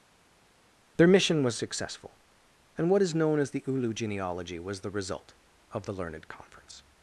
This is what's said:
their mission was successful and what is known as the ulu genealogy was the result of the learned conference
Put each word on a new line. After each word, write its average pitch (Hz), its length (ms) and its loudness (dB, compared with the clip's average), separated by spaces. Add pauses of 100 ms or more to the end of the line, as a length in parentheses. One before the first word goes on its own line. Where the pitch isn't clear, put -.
(960)
their 170 100 8
mission 175 360 6
was 117 140 0
successful - 580 -8 (600)
and 165 120 0
what 202 120 4
is 170 120 0
known 156 240 2
as 139 120 0
the 139 180 -6
ulu 131 240 0
genealogy 92 680 -4
was 92 200 -8
the 104 100 -8
result 92 440 -6 (380)
of 104 140 -8
the 107 80 -6
learned 82 340 -10
conference - 560 -20 (180)